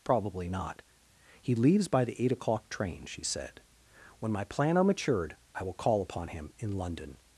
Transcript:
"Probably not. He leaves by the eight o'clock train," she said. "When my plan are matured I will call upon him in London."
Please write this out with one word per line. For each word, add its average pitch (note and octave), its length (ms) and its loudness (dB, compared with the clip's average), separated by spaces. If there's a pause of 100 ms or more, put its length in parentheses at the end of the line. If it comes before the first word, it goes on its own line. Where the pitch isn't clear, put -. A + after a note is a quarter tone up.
"Probably F#2+ 460 0
not. - 320 -6 (600)
He B2 140 2
leaves E3 320 6
by B2+ 180 4
the A#2 160 -6
eight B2+ 100 2
o'clock A2+ 380 0
train," E2 360 -6
she - 180 -12
said. - 380 -6 (580)
"When A2 120 -2
my G2+ 120 0
plan D#3 340 2
are F#3 60 6
matured B2 540 0 (180)
I - 80 -6
will F#2+ 120 -6
call A2 280 2
upon F2 280 -6
him D2+ 300 -10
in G#2 140 -4
London." D#2+ 440 -6 (200)